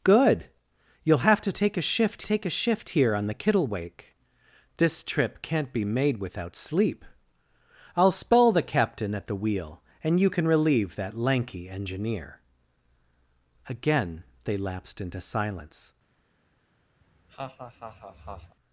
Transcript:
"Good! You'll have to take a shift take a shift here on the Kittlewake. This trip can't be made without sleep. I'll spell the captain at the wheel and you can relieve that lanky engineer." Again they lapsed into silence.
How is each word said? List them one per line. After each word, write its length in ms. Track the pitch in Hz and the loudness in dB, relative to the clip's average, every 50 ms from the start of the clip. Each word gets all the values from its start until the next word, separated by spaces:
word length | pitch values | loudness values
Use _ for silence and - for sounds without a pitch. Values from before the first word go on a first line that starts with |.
| _ | _
"Good! 460 | 185 196 233 277 220 120 82 - - _ _ _ _ _ _ _ _ _ _ _ | 6 6 6 6 4 4 2 -2 -16 _ _ _ _ _ _ _ _ _ _ _
You'll 260 | 156 156 131 127 208 | 2 2 4 6 4
have 120 | 214 - | 4 4
to 100 | - 202 | 2 -6
take 260 | - - 202 208 - | -2 0 -2 -2 0
a 100 | 175 - | -2 -4
shift 360 | - - - 226 208 - - | -2 0 0 0 0 0 -8
take 260 | - - 214 214 - | -4 -4 -4 -2 -2
a 100 | 180 - | -4 -4
shift 360 | - - 240 220 - - - | -2 0 -2 -2 -2 -4 -2
here 260 | - 160 131 113 104 | 2 2 2 4 2
on 120 | 104 104 | 0 -2
the 60 | 104 107 | -4 -4
Kittlewake. 840 | _ - 220 208 190 156 117 101 90 85 87 _ - - _ _ _ _ _ _ _ _ _ _ _ _ _ _ | _ 0 2 2 2 0 0 -4 -6 -6 -8 _ -18 -20 _ _ _ _ _ _ _ _ _ _ _ _ _ _
This 260 | - 165 165 - - | 2 2 2 2 -2
trip 400 | - - - 156 127 127 - - | -6 -4 -2 0 -2 -2 -4 -10
can't 300 | - - 165 160 147 127 | -8 -4 -4 -4 -4 -2
be 140 | - 120 104 | -2 -2 -2
made 320 | 101 107 123 139 147 127 | 0 0 0 0 0 0
without 380 | 101 98 90 - 101 87 90 - | -2 -6 -8 -6 -8 -10 -8 -8
sleep. 500 | - - - 151 175 220 160 - - - - - _ _ _ _ _ _ _ _ _ _ _ _ - - - _ | -10 -8 -2 0 0 2 0 0 -6 -16 -20 -20 _ _ _ _ _ _ _ _ _ _ _ _ -20 -20 -6 _
I'll 160 | 175 180 190 | 4 4 4
spell 400 | 180 - - _ 233 240 240 233 | 4 0 0 _ 6 6 6 6
the 100 | 196 175 | 4 2
captain 540 | 131 - - 143 113 - - - 110 101 104 | 0 2 2 0 0 0 0 -4 -4 -2 -4
at 120 | 101 - | -4 -4
the 80 | - 107 | -6 -6
wheel 460 | 95 104 107 104 95 82 78 80 - _ _ _ _ - | -2 -2 -2 -2 -2 -4 -8 -14 -18 _ _ _ _ 0
and 160 | 156 170 180 | 0 2 4
you 100 | 196 190 | 4 4
can 180 | 190 185 160 | 2 2 2
relieve 480 | 160 160 156 156 160 143 117 101 87 - | 2 2 4 4 4 2 2 0 -2 -6
that 220 | - 95 98 104 | -8 -8 -8 -6
lanky 520 | 113 117 131 135 127 117 - - 90 87 92 | -4 -2 0 0 0 -2 -4 -8 -12 -12 -10
engineer." 720 | 95 95 101 92 92 95 104 113 113 90 73 64 - _ _ _ _ _ _ _ _ _ _ _ _ _ _ _ _ _ _ _ _ _ _ _ _ _ _ - | -8 -8 -8 -6 -6 -6 -4 -4 -4 -6 -8 -12 -18 _ _ _ _ _ _ _ _ _ _ _ _ _ _ _ _ _ _ _ _ _ _ _ _ _ _ -12
Again 560 | 127 117 - 147 151 139 101 87 82 80 - - _ _ _ | -12 -4 0 2 2 2 0 -2 -6 -12 -14 -20 _ _ _
they 140 | - 104 | -4 -2
lapsed 420 | 98 98 98 92 92 - - - - | -2 -2 -4 -6 -6 -10 -12 -10 -8
into 220 | 101 87 - 92 | -8 -8 -8 -8
silence. 720 | - - - 113 104 107 101 85 78 78 - - - - _ _ _ _ _ _ _ _ _ _ _ _ _ _ _ _ _ _ _ _ _ _ _ _ _ _ _ _ - - 135 131 - - 127 117 _ _ 120 113 104 - 107 98 92 - - 104 98 92 85 - _ _ _ _ | -10 -4 -4 -2 -2 -2 -6 -8 -12 -14 -18 -20 -20 -20 _ _ _ _ _ _ _ _ _ _ _ _ _ _ _ _ _ _ _ _ _ _ _ _ _ _ _ _ -14 -12 -12 -12 -12 -16 -18 -18 _ _ -18 -16 -16 -18 -20 -20 -20 -18 -16 -16 -16 -16 -18 -20 _ _ _ _